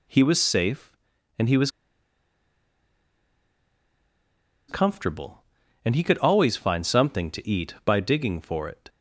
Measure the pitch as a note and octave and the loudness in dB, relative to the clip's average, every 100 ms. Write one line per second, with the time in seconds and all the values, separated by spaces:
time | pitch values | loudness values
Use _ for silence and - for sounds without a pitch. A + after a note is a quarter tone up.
0 | _ C3+ C3+ E3+ - F#2+ F#2 C3+ - _ | _ 2 4 2 0 0 -2 -4 -14 _
1 | _ _ _ - A2+ C3+ C#3 _ _ _ | _ _ _ -4 0 2 0 _ _ _
2 | _ _ _ _ _ _ _ _ _ _ | _ _ _ _ _ _ _ _ _ _
3 | _ _ _ _ _ _ _ _ _ _ | _ _ _ _ _ _ _ _ _ _
4 | _ _ _ _ _ _ _ - G3 - | _ _ _ _ _ _ _ -2 -2 -2
5 | F#2 D2+ C#2 - _ _ _ _ A#2 C3 | -6 -6 -14 -16 _ _ _ _ -2 -2
6 | F3 F3 C#3+ G#3 C#3 - G2 E2+ F2 A#2+ | 0 2 4 4 2 0 -2 -2 0 2
7 | D3 G2+ E2 - - G2 E2 - - G#2 | 2 -2 -6 -8 -4 -4 -4 -4 0 0
8 | G2 D3+ B2+ E2 - D#2+ D#2 - - _ | 0 -2 -2 -6 -6 -8 -8 -14 -20 _